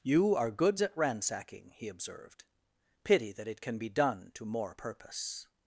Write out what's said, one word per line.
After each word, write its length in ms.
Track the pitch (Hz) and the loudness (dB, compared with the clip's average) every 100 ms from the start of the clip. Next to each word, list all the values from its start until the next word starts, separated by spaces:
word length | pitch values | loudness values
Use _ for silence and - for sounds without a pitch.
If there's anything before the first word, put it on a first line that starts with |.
"You 320 | 131 151 208 | 4 4 4
are 140 | 170 117 | 2 0
goods 300 | 104 175 190 | 2 2 2
at 160 | 202 160 | -2 0
ransacking," 760 | 147 110 - 98 - 101 101 - | 0 0 -4 -6 -10 -18 -18 -10
he 120 | 107 | -10
observed; 560 | 92 - - - - - _ _ _ _ _ | -8 -10 -12 -16 -20 -20 _ _ _ _ _
"pity 280 | - 190 107 | 6 6 6
that 160 | 101 110 | -8 -8
it 120 | 107 | -6
can 180 | - 113 | -6 -4
be 120 | 110 | -2
done 420 | 101 143 101 92 | 2 2 2 -10
to 120 | - 110 | -12 -4
more 280 | 113 98 | -4 -4
purpose." 760 | - 120 - - - - - - _ | -6 -10 -10 -12 -10 -10 -12 -16 _